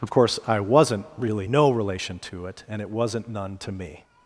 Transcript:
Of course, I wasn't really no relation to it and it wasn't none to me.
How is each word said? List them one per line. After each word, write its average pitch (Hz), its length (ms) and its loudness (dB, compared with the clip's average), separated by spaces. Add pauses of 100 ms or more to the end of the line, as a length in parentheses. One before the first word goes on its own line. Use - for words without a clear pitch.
Of 117 80 -8
course, 120 400 4
I 107 140 2
wasn't 113 440 4 (120)
really 107 320 -2
no 139 240 4
relation 98 480 -4 (120)
to 90 140 -10
it 92 240 -14
and 107 140 -6
it 98 80 -10
wasn't 117 380 -2
none 98 300 -8
to - 140 -8
me. 92 340 -10 (180)